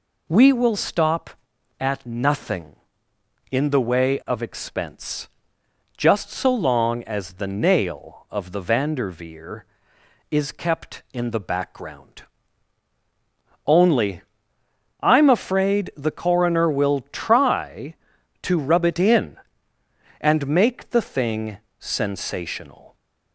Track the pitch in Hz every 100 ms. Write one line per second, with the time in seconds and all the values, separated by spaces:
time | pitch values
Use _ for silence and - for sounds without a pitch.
0 | _ _ _ 170 269 247 240 202 - -
1 | 156 165 - - _ _ _ _ 135 139
2 | 120 117 139 147 - 95 76 78 _ _
3 | _ _ _ _ _ 131 143 139 117 123
4 | 131 135 - 120 113 - - - 80 76
5 | - - - _ _ _ _ _ _ _
6 | 151 202 - - 262 254 151 123 117 117
7 | - 104 92 90 98 98 160 175 92 73
8 | 78 - _ 104 90 98 90 117 147 147
9 | 101 85 82 80 82 104 _ _ _ _
10 | _ _ _ 151 143 - 175 165 - -
11 | _ 120 120 107 95 90 - - 82 71
12 | - - - _ _ _ _ _ _ _
13 | _ _ _ _ _ _ - 160 180 135
14 | 104 90 _ _ _ _ _ _ _ _
15 | 156 254 294 240 - 190 196 202 185 -
16 | 143 - 180 175 175 170 165 143 143 143
17 | - - - 240 269 101 73 80 139 -
18 | _ _ _ _ - 175 139 170 170 165
19 | 196 233 82 - _ _ _ _ _ _
20 | _ _ 151 156 139 160 233 - - -
21 | - - 120 110 110 101 _ _ - -
22 | 104 98 - 95 85 - 76 - - _
23 | _ _ _